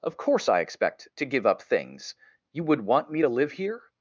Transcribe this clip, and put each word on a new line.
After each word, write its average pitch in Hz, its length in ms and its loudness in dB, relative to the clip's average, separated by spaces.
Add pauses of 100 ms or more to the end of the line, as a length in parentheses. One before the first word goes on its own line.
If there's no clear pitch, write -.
"Of 165 140 -4
course - 320 2
I 90 120 4
expect - 560 -4
to 147 100 -6
give 123 200 -2
up 98 160 4
things.... 67 540 -4 (360)
You 165 120 -8
would 151 180 2
want 127 300 0
me 156 100 -2
to 151 100 2
live 135 240 0
here?" 208 300 -8 (180)